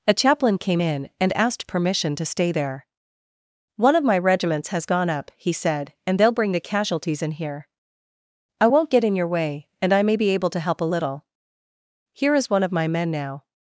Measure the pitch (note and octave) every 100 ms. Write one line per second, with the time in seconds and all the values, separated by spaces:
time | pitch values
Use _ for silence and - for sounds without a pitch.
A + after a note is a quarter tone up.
0 | - G#3 C4 D4 A#3+ G3 - E3+ E3+ C#3+
1 | C#3+ _ F#3+ - A#3 - - F3+ F3 G3
2 | D#3+ D3 D#3+ - F3 D#3+ C#3 C3 _ _
3 | _ _ _ _ _ _ _ - B3 D#4+
4 | C#4 F#3 F#3 F#3 E3+ D#3 - F3 - F3+
5 | F3 D3 - _ F#3 E3 E3+ D3+ C#3+ _
6 | - F#3+ A3 A#3+ G#3 F3+ - G#3 G#3 D#3+
7 | - D3+ D#3 D3+ D#3 C#3+ - _ _ _
8 | _ _ _ _ _ _ A3+ C#4+ D#4+ B3
9 | A3 F#3+ E3+ E3+ D#3 D3 - _ F#3 G3
10 | G#3 G#3+ G#3 F#3+ F3+ F3 D#3+ D#3+ E3 E3+
11 | D3+ C#3 _ _ _ _ _ _ _ _
12 | _ - C#4 D4 B3 G3 F#3+ F3 D#3+ E3
13 | E3+ D#3 C#3 C#3 _ _